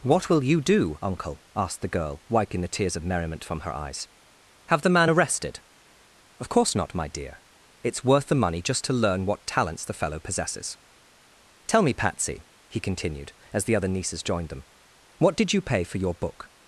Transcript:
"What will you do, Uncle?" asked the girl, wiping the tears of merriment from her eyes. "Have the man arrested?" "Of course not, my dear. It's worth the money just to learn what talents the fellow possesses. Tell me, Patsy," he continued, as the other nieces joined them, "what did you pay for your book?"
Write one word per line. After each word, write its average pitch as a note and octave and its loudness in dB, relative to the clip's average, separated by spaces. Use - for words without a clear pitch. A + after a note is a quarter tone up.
"What D3+ 2
will D#3 4
you D3+ 4
do, C3+ 2
Uncle?" F2 -6
asked G2 -4
the F#2+ -6
girl, D#2 -4
wiping G#2 0
the F2 -4
tears F#2 -2
of E2 -6
merriment E2+ -4
from E2 -8
her E2 -8
eyes. C#2+ -8
"Have D#3+ 2
the F#3+ 2
man E3+ 6
arrested?" - 2
"Of - -8
course - 2
not, F2+ -2
my D#2 -4
dear. C#2 -12
It's - -4
worth C#3 6
the E3 2
money F2 2
just - -2
to C#3 -2
learn G2 2
what G2+ -2
talents E2+ 0
the - -6
fellow D#2 -4
possesses. - -6
Tell A3+ 6
me, C#3+ 4
Patsy," - -2
he - -6
continued, E2 -4
as G#2 0
the A2+ 4
other F#2+ 0
nieces F#2 -4
joined E2+ -2
them, C#2 -10
"what E3 4
did G3+ 2
you G3 4
pay G2+ 0
for - -6
your F2+ 0
book?" - -8